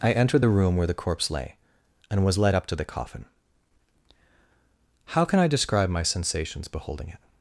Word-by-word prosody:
I 115 0 +4
entered 125 +5 +3
the 120 -3 +4
room 95 -4 +3
where 85 -1 +1
the 90 - -1
corpse - - -2
lay - - -7 0.5
and 100 -2 +1
was 95 0 +2
led 100 -2 +3
up 95 0 0
to 85 - -4
the 75 -1 -5
coffin. - - -11 1.9
How 165 +1 +3
can 195 - +3
I 175 - +5
describe 105 - +1
my 85 -1 -2
sensations 85 -1 -2
beholding - - -10
it? - - -20
95 Hz, 185 wpm, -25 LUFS, 90-120 Hz, 1.9 s, I